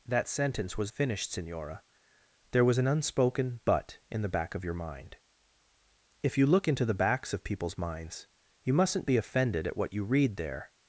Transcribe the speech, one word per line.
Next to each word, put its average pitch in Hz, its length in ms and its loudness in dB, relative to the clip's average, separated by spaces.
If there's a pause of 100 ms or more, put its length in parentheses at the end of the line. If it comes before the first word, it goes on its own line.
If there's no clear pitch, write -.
"That 120 200 0
sentence 131 500 -2
was 104 140 -2
finished, 127 400 -2
signora; 82 500 -6 (680)
there 123 120 6
was 123 140 4
an 127 80 2
unspoken 127 760 0
'but' - 340 2 (120)
in 110 120 -2
the 104 60 -2
back 85 260 -2
of 101 100 -6
your 85 100 -4
mind." 78 420 -8 (1040)
"If 143 140 0
you 139 100 6
look 175 220 4
into 139 160 2
the 110 100 2
backs 98 380 0
of 95 120 -4
people's 90 340 -4
minds, 82 480 -8 (360)
you 127 120 0
mustn't 180 320 2
be 131 100 4
offended 110 500 0
at - 120 -4
what 98 160 -2
you 104 100 -2
read 123 320 2
there. 71 360 -8 (160)